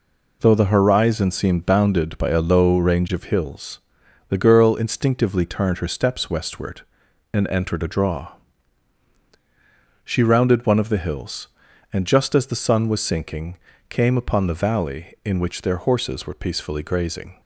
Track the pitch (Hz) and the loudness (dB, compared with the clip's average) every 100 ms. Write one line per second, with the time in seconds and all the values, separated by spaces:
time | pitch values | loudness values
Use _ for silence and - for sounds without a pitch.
0 | _ _ _ _ 113 107 95 104 98 101 | _ _ _ _ 4 4 4 4 4 4
1 | 113 110 95 - 98 87 85 95 104 90 | 2 0 -2 0 0 0 2 2 4 2
2 | 80 - 67 82 82 90 90 90 87 87 | -2 -4 0 0 2 4 4 4 2 0
3 | 90 90 - 101 73 - - - _ _ | -2 -4 -2 -2 -2 -12 -18 -18 _ _
4 | _ _ _ 95 113 113 113 110 110 - | _ _ _ 2 6 6 6 2 -4 -2
5 | 135 127 104 95 85 - 95 90 87 - | -2 0 0 0 -2 -2 -2 -2 -6 -2
6 | 123 - - 80 - - - - _ _ | -2 -2 -6 -6 -6 -10 -12 -12 _ _
7 | _ _ _ 107 98 92 90 82 82 - | _ _ _ -2 0 -2 -2 -4 -2 0
8 | 98 76 76 - _ _ _ _ _ _ | 0 -2 -10 -20 _ _ _ _ _ _
9 | _ _ _ _ _ _ _ _ _ _ | _ _ _ _ _ _ _ _ _ _
10 | - - 113 113 127 120 - 107 107 104 | -6 0 4 4 4 2 4 0 2 -2
11 | 85 71 62 - - _ _ _ _ 101 | -2 -8 -10 -14 -16 _ _ _ _ -4
12 | 90 135 - 143 - 117 - 110 110 107 | 2 0 2 -2 -2 -6 0 0 0 -4
13 | - 85 80 78 80 90 _ _ _ - | -2 -6 -6 -10 -10 -14 _ _ _ -2
14 | 120 127 - 104 92 80 104 113 78 69 | 0 0 0 0 0 -2 -2 -2 -4 -6
15 | 82 - 104 92 87 - 98 90 - 123 | -14 -12 -4 -2 -2 -2 -4 -2 0 -2
16 | - - - 78 92 87 - 76 76 90 | -2 -8 -10 -8 -6 -6 -6 -8 -4 -4
17 | 85 - - - | -4 -8 -14 -18